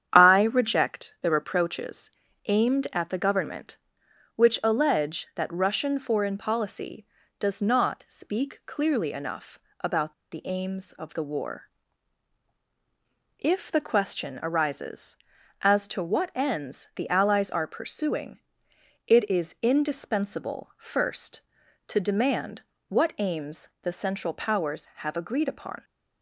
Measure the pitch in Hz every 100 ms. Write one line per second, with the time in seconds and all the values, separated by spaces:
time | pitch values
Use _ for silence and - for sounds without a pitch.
0 | _ 180 180 190 220 254 226 170 127 -
1 | - _ 175 160 - 180 170 - - -
2 | - _ _ _ - 208 233 269 269 175
3 | 175 180 202 196 156 82 - - _ _
4 | _ _ _ - 233 226 226 220 302 175
5 | 151 165 - - - 175 185 202 285 277
6 | 269 214 202 196 - 233 202 - - -
7 | _ _ _ _ 202 196 202 247 175 -
8 | - - - 208 277 - - - 311 269
9 | 160 139 139 - - - _ _ 180 170
10 | 151 _ _ 160 - 185 185 190 185 -
11 | 160 - 143 147 67 - - _ _ _
12 | _ _ _ _ _ _ _ _ _ _
13 | _ _ _ _ 294 381 - 311 - 208
14 | 196 - 143 131 165 165 151 - - -
15 | - - _ _ _ _ 196 208 - -
16 | 170 226 370 - 285 170 139 - - -
17 | 165 185 208 202 202 - 156 - - -
18 | 302 165 - - _ _ _ _ _ _
19 | _ 233 - 180 160 - 233 285 294 277
20 | - 202 202 - - - - _ - 262
21 | - - - - _ _ _ _ - 208
22 | 185 202 262 185 - - _ _ _ 196
23 | 320 - 196 160 147 151 - _ 180 170
24 | 196 196 170 156 - 214 151 160 - -
25 | 151 170 170 269 311 - - - _ _
26 | _ _